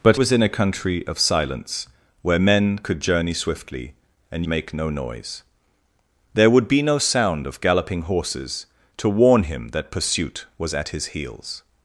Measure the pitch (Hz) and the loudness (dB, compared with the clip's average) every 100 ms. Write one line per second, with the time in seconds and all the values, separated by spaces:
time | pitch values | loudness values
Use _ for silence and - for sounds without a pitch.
0 | 113 113 120 123 107 - 98 - 95 87 | 4 4 2 4 2 2 -2 0 -4 -4
1 | - 80 - 87 69 65 - - - _ | -6 -4 0 0 0 -6 -8 -12 -12 _
2 | _ _ 90 85 95 101 101 101 - 82 | _ _ 0 4 6 4 4 -2 -4 -4
3 | - 87 85 82 - 76 - 65 62 - | 0 0 0 -4 -4 -6 -8 -12 -12 -16
4 | _ _ _ 82 82 80 - 78 80 71 | _ _ _ -6 -2 -4 -4 -6 -4 -4
5 | 62 58 - - _ _ _ _ _ _ | -8 -10 -14 -16 _ _ _ _ _ _
6 | _ _ _ 110 110 127 110 139 147 147 | _ _ _ 4 8 6 4 0 2 0
7 | - 127 104 78 67 - 90 90 - 90 | 0 0 0 0 -6 -2 2 2 0 -6
8 | 82 90 78 65 65 - - _ _ - | -2 -2 -2 -10 -10 -12 -14 _ _ -4
9 | 110 101 123 120 80 73 57 78 - 92 | -2 4 6 6 2 -6 -6 -6 -6 -6
10 | - - 78 - - _ 82 73 76 78 | -4 -4 -4 -8 -18 _ -6 -4 -6 -8
11 | - 80 65 53 - - _ _ | -8 -8 -10 -12 -14 -16 _ _